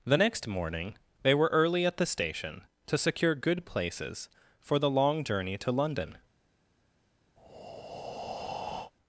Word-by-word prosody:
The 140 +4 +5
next 205 - +3
morning 85 0 -5 0.3
they 135 +1 +8
were 155 +3 +4
early 170 +3 +4
at 175 0 +1
the 180 - +2
station 80 - -3 0.2
to - - +1
secure 165 -1 +2
good 170 +6 -1
places 85 -1 -5 0.3
for 145 -1 0
the 145 -1 +3
long 140 +3 +3
journey 100 -4 -2
to 125 - -2
London. 140 +3 -2
145 Hz, 125 wpm, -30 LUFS, 100-160 Hz, 0.3 s, they